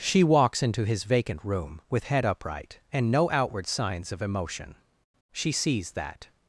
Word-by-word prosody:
She 190 -2 +6
walks 145 -7 +5
into 115 -2 +1
his 105 -3 -1
vacant 120 -1 0
room, 85 -6 -5
with 120 -3 0
head 135 -3 +1
upright, 105 -4 -4
and 120 -5 0
no 165 +4 +4
outward 120 - 0
signs 90 -1 -3
of - - -10
emotion. 100 -4 -5 0.6
She 160 - -1
sees 120 - 0
that - - -9
115 Hz, 165 wpm, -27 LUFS, 100-140 Hz, 0.6 s, She